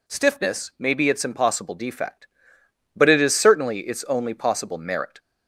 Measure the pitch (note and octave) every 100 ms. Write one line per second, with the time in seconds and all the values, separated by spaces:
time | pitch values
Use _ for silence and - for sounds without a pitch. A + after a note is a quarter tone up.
0 | _ - C#4 - F#3+ - - _ C3 C3+
1 | C#3+ C3+ C3+ A#2+ A#2+ - G2+ F2+ B2 -
2 | - _ - _ _ _ _ _ _ -
3 | D3 D#3 C#3+ - G#3+ F#3 C3 G#2 A2+ A#2
4 | - B2+ A#2+ A2 A#2+ A2 G#2 E2+ E2+ F2
5 | - - _ _